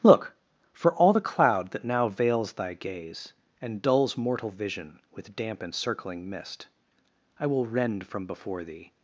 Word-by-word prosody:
Look, - - +9 0.4
for 170 - +3
all 180 +4 +8
the 225 - +4
cloud 95 - +3
that - - -7
now 120 0 +2
veils 115 0 +1
thy 90 -1 -5
gaze 85 -2 -10 0.3
and 110 -5 -7
dulls 130 +2 +4
mortal 120 -2 -2
vision 95 -6 -7
with 105 - -15
damp 110 -2 -6
encircling 90 +1 -5
mist, 95 -2 -10 0.7
I 145 - -1
will 135 -3 +1
rend 115 -5 -2
from 100 -2 -7
before 90 -1 -8
thee. 80 -1 -15
105 Hz, 160 wpm, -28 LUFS, 95-125 Hz, 0.7 s, Look